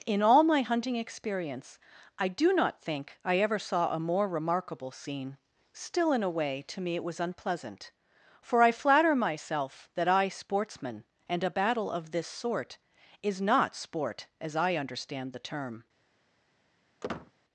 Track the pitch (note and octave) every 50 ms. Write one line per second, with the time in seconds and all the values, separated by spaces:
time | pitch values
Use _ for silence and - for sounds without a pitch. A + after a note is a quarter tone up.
0 | - - G#3 G3+ G#3+ G#3+ A#3+ D4 D#4+ D#4+ D#4 C#4 B3 - A#3+ A#3 A3+ C4 B3 A#3
1 | A3+ - - - - A3 G3 F#3 F3 D3 C3 B2 - - - _ _ - - -
2 | - - _ - G3 F#3+ F#3 - D4+ F4+ F#4+ E4+ A3+ C#3+ - _ - - D#3 C#3
3 | C#3 - - _ _ F#3+ F3+ F#3 G#3 G#3 A3 G3 - - G3+ F3 E3+ - - D#3+
4 | E3 E3+ F3 F#3+ G#3 G3 F3 D#3 D#3 E3+ E3+ F#3 - - D#3+ C3+ C3 C3 - -
5 | - D3 C#3+ C#3 C3 C3+ C#3 _ _ _ _ _ _ _ _ - - - - F4
6 | E4+ D#4+ C#4+ A#3+ G3+ F#3 E3 E3 D3+ C#3+ C3+ C3+ C#3+ - - F#3+ F#3 F3 E3+ E3+
7 | A2+ E3+ D#3+ - F3 F3 F3+ - - G3+ F3 D#3+ - A2+ G2+ - - - _ _
8 | _ _ _ _ _ _ - _ _ - B3 A#3 A#3 A#3 A#3 - - C#4+ C4+ D4+
9 | D#4+ E4 D4+ B3+ A3 F3 D#3 - - - D#3+ D3+ C#3 C3+ - - - _ _ F3
10 | E3+ F3 F#3 F#3+ G3 F#3+ - - - - G3+ G3 G#3+ - - - - B2+ A2+ G#2+
11 | - _ _ _ _ - F3 F3 F#3 F3+ E3 G3 F#3+ A3 B3 A#3 G3+ - - F3
12 | E3 D#3 D#3+ E3+ D#3+ - - - - A#3+ A3 D#3 B2 _ - _ _ _ _ _
13 | - - - _ - G#3 G3 F#3 G3 G3 A#3 C4+ F3 G2+ - - - - - D#3+
14 | C#3+ A#2+ G#2 - - _ _ _ - D#3+ D3 D#3 E3+ F#3 F3+ D#3 C#3 B2+ B2+ -
15 | - - D3 C3 C3 C3 B2 A#2+ - - D3+ D3 C#3 B2 A2+ A2+ - _ _ _
16 | _ _ _ _ _ _ _ _ _ _ _ _ _ _ _ _ _ _ _ _
17 | - - - - - _ _ _ _ _